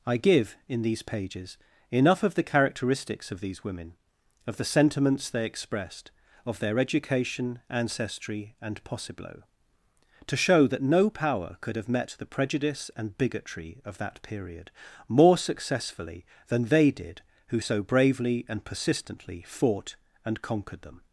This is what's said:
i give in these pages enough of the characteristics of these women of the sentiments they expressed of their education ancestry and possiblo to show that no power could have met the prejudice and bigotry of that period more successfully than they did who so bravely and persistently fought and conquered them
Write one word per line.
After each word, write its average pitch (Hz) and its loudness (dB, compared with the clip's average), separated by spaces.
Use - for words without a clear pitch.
i 123 0
give 135 4
in 120 -2
these 110 -2
pages 95 -8
enough 143 6
of 196 0
the 170 0
characteristics 135 0
of 98 -8
these 95 -8
women 87 -10
of 117 -8
the 117 -4
sentiments 139 4
they 113 -4
expressed - -10
of 117 -6
their 110 0
education 127 -2
ancestry 110 -6
and 107 -8
possiblo - -12
to 139 -2
show 160 6
that 127 -2
no 175 4
power 110 -4
could 117 -8
have 110 -6
met 120 -2
the - -12
prejudice 139 -4
and 107 -8
bigotry 90 -6
of 101 -12
that - -10
period 87 -12
more 160 10
successfully 90 -6
than 120 0
they 147 6
did 85 -12
who 117 -2
so 110 0
bravely 120 2
and 110 -6
persistently - -6
fought - 0
and 113 -2
conquered 101 -6
them 82 -18